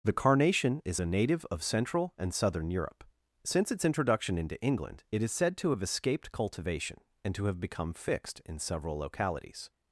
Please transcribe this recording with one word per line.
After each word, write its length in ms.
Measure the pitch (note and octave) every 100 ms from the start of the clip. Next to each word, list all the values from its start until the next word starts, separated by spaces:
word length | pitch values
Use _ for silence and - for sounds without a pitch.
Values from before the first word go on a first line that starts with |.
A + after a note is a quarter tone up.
The 100 | G#2+
Carnation 680 | - C3+ C3+ D#3+ G3 B2+ B2
is 160 | - F2+
a 80 |
native 400 | E2+ F#2+ A#2+ E3 -
of 100 | D#2+
Central 520 | - A2 A#2 F3 F3 -
and 160 | F#2
Southern 380 | - G#2 E2 D#2+
Europe. 320 | F2+ D2+ - - _ _ _
Since 260 | - F3+ G#3+
its 140 | A3
introduction 540 | E3 D#3 B2+ A2 - F2
into 240 | D#2+ -
England 420 | B2+ A#2+ C#2+ - _
it 100 | G#2+
is 120 | A2+
said 240 | - F3 F#3
to 140 | F3
have 120 | A#2
escaped 480 | F#2 - C3 D3 -
cultivation 680 | - G#2 - F2 D#2 - - _ _
and 100 | G2+
to 120 | F#2 G2+
have 140 | F2+
become 340 | F#2 - E2+
fixed 460 | E2 - D3+ - - -
in 140 | D#2+
several 360 | - E2 D#2 D2
localities. 760 | C#2+ - G2 D#2 - - - _ _